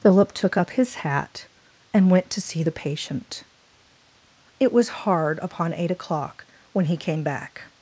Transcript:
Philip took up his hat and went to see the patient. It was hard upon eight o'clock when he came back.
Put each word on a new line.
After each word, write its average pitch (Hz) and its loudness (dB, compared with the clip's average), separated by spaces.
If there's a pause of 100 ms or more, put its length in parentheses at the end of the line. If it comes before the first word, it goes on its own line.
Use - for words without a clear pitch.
Philip 190 6
took - -2
up 180 -2
his 254 -2
hat - -6 (480)
and 185 6
went 185 4
to 202 -6
see - -6
the 160 0
patient. - -8 (1160)
It 262 4
was 233 4
hard 160 0
upon 165 -4
eight 170 -4
o'clock 151 -6 (280)
when 190 2
he 165 0
came 156 -4
back. - -8 (180)